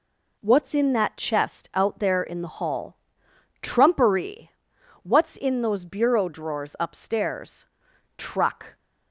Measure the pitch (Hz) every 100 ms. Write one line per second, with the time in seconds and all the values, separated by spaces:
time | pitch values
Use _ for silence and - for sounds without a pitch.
0 | _ _ _ _ 202 269 - 294 277 247
1 | 214 - - 214 135 - - 190 196 -
2 | 196 185 - 175 165 - 165 127 82 _
3 | _ _ _ _ _ _ - - 302 -
4 | 233 190 123 - 165 _ _ _ _ -
5 | 175 262 320 - 277 254 233 202 175 196
6 | 233 233 180 156 156 147 143 - 170 -
7 | - 220 175 110 - - - _ _ _
8 | _ - - 190 170 - - _ _ _
9 | _